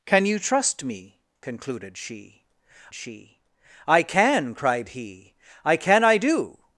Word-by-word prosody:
"Can 195 -1 +4
you 210 +1 -1
trust 260 - -1
me?" 100 -7 -12 0.2
concluded 115 -6 -12
she 105 +1 -15 0.5
she. 110 -3 -16 0.5
"I 165 +2 +5
can," 190 - +1
cried 120 -2 -3
he. 100 -6 -16 0.3
"I 155 +2 +3
can 195 +7 +3
I 225 -1 +6
do! 320 - -3
140 Hz, 135 wpm, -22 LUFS, -, 0.5 s, I